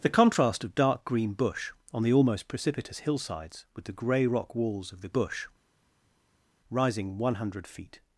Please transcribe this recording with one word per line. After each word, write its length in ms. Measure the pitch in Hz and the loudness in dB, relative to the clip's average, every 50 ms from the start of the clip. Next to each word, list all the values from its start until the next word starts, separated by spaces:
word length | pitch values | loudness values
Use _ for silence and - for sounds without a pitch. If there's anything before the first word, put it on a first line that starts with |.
The 80 | - - | 0 4
contrast 540 | - - 233 233 - - 139 117 - - - | 6 8 6 6 6 4 2 2 2 -2 -8
of 100 | 101 - | -4 2
dark 320 | - 139 135 127 - _ | 2 4 4 2 0 _
green 280 | - 123 117 110 104 101 | -2 0 0 0 0 0
bush 400 | - 131 104 - - - - - _ _ - - | 0 -2 -2 -2 -4 -10 -10 -12 _ _ -8 -4
on 80 | 117 | 0
the 100 | 113 117 | 2 4
almost 360 | 123 139 139 123 107 98 - | 6 6 6 4 2 -2 -6
precipitous 520 | - - - - 160 143 - - - - - | -8 -10 -4 -4 -2 -4 -4 -10 -10 -14 -6
hillsides, 680 | - 151 147 139 - - 92 80 80 80 - - - _ _ | -4 -4 -4 -4 -4 -8 -8 -10 -10 -12 -16 -20 -20 _ _
with 100 | - - | -14 -12
the 60 | - | -12
grey 340 | - - 117 120 127 135 131 | -10 -6 -2 0 2 2 2
rock 320 | 123 123 117 95 - - | 2 2 0 -2 -2 -4
walls 380 | 117 117 113 104 98 92 - 98 | -2 -2 -2 -2 -6 -8 -12 -14
of 80 | 90 | -14
the 80 | 98 92 | -14 -4
bush, 400 | - 127 107 - - - - - _ _ _ _ _ _ _ _ _ _ _ _ _ _ _ _ _ _ _ _ _ _ _ _ | -2 -2 0 0 -4 -10 -10 -12 _ _ _ _ _ _ _ _ _ _ _ _ _ _ _ _ _ _ _ _ _ _ _ _
rising 460 | 113 123 131 127 110 107 98 95 95 | 0 2 2 2 2 0 -4 -4 -4
one 180 | 101 117 127 120 | -2 -2 -2 0
hundred 320 | 101 113 101 92 101 90 | 0 -4 -4 -6 -6 -12
feet. 320 | - - - 98 - - - _ _ _ | -12 -16 -16 -16 -16 -18 -20 _ _ _